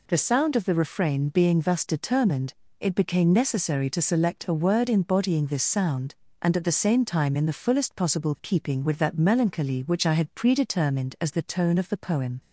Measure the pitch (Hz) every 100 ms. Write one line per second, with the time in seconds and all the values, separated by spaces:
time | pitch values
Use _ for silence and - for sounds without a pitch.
0 | - 160 - 247 311 262 190 165 160 -
1 | 165 139 147 180 175 170 156 175 - 156
2 | - 262 226 135 131 - - _ 196 185
3 | 185 180 170 190 262 202 - 139 135 170
4 | - 165 170 - - 160 180 220 240 208
5 | 180 190 196 160 143 143 - 208 180 131
6 | 135 - - - 175 175 170 - 208 240
7 | 240 170 143 139 156 147 - 262 269 -
8 | 175 165 151 147 - 185 - 135 139 151
9 | 151 156 170 240 226 - 135 131 135 175
10 | 165 156 156 - 240 262 269 185 147 135
11 | 131 - 165 - - - 175 175 185 190
12 | - 151 127 123 _